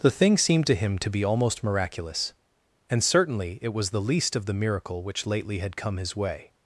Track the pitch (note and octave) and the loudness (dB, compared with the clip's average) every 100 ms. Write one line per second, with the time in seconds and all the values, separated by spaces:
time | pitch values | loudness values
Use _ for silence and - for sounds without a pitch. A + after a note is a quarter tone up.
0 | C#3 - G3 G#3 - E3 D3+ G2+ G#2 G2 | 4 6 4 6 4 4 4 2 2 0
1 | A2 G2+ G2+ A2+ A#2+ - G#2+ G2 F2+ - | -2 0 2 2 2 0 -2 0 -2 -6
2 | E2 - - _ _ _ _ _ _ A#2+ | -8 -6 -6 _ _ _ _ _ _ 0
3 | - F3 F3 A2+ F2 G2+ A#2 A2 G2 G#2+ | 4 2 2 -2 -4 -4 -4 -2 -2 -2
4 | G#2 D#3+ - B2 G2+ G2 G#2+ G2 - F2+ | 0 0 0 -4 -2 -2 0 -2 -4 -8
5 | F#2+ - G#2 G#2+ G#2 G2+ F#2+ - A2 F#2 | -6 -6 -4 -4 -4 -6 -6 -6 -6 -4
6 | F2+ G#2 G2 D2+ - _ | -6 -4 -4 -4 -12 _